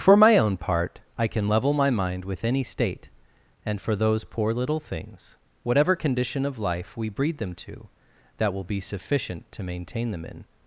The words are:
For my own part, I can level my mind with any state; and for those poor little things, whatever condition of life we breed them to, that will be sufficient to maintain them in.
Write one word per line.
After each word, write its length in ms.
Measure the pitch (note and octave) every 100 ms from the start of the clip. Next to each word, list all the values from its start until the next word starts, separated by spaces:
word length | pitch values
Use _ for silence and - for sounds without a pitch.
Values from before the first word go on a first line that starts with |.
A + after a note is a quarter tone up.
For 160 | - G#3
my 180 | G#3+
own 220 | G#3+ A2 F#2+
part, 400 | - E2+ E2+ - _ -
I 100 | A#2
can 220 | A2+ G#2
level 260 | G#2+ C3
my 160 | D3 C#3
mind 340 | A2+ F#2 F#2
with 200 | F#2 F#2+
any 180 | A#2 C3+
state; 480 | B2+ - A2 - - - _ _ _ _ -
and 160 | G#2
for 140 | - G#2
those 280 | A2 A2
poor 300 | - - G#2+
little 260 | A#2 B2+ D#3
things, 580 | - E2 F#2+ G#2 - - _ _
whatever 320 | A#2+ B2+ D3+ F3+
condition 500 | D3+ B2 B2 C#3 C#3
of 140 | B2+
life 360 | G2 F2 F2+ -
we 140 | A2
breed 300 | G2+ D3 D3
them 140 | F#2+
to, 340 | F2 - - - _ _ _ _ -
that 160 | G#2+
will 100 | F#2+
be 160 | F#2 G2+
sufficient 720 | - G2+ - C#3+ - E2+ -
to 120 | -
maintain 480 | F#2 F2 F2 A2+ A#2+
them 120 | F2+
in. 220 | D#2+ - G2+ _